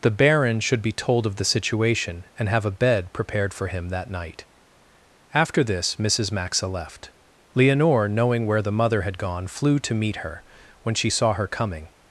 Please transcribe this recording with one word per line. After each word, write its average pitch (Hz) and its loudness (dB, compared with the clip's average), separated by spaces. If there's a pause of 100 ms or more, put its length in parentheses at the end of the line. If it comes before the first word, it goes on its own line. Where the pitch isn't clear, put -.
The 117 4
Baron 131 4
should 113 0
be 110 0
told 120 0
of 101 -2
the 101 -4
situation 110 0 (120)
and 110 0
have 104 0
a 104 0
bed 101 0
prepared 104 -4
for 95 -6
him 87 -6
that 92 -6
night. 87 -10 (880)
After 156 2
this 95 -2
Missus 107 0
Maxa 92 -2
left. 90 -10 (420)
Leonore, 135 4
knowing 117 2
where 107 2
the 101 -2
mother 110 2
had 95 -6
gone, 90 -6
flew 143 0
to - -4
meet 107 -2
her - -10 (380)
when 113 -2
she 110 0
saw 113 2
her 98 -2
coming. 85 -6 (180)